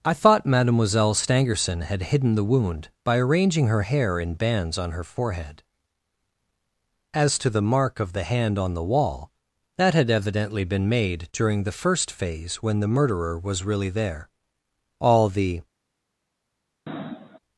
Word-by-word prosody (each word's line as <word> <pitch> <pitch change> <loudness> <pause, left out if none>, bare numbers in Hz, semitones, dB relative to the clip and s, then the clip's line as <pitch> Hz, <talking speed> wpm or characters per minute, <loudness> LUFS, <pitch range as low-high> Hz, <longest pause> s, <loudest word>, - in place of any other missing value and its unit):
I 160 - +1
thought 215 -5 +6
Mademoiselle 115 -4 +3
Stangerson 110 -8 +1
had 95 +4 -5
hidden 130 +2 +1
the 105 -1 +1
wound 100 - -1
by 120 -1 +2
arranging 160 +3 +3
her 110 -1 +1
hair 120 -7 0
in 85 0 -5
bands 95 -3 -2
on 90 -2 -5
her 90 +2 -8
forehead. 85 -7 -7 1.5
"As 145 -2 +3
to 130 - -1
the 110 -1 0
mark 130 +5 +1
of 100 -5 -4
the 100 - -4
hand 115 0 -1
on 95 -2 -2
the 85 -1 -5
wall, 135 - -1 0.5
that 185 0 +4
had 160 -7 +3
evidently 105 -1 -1
been 95 +2 -2
made 90 -8 -1
during 105 -3 -1
the 105 - -6
first 180 -2 +1
phase 85 0 -7
when 110 -2 -1
the 105 - -1
murderer 105 -10 0
was 95 +1 -5
really 100 -1 -2
there. 95 -6 -5 0.7
All 115 -3 +5
the 95 -3 -3
105 Hz, 150 wpm, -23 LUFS, 95-125 Hz, 1.5 s, thought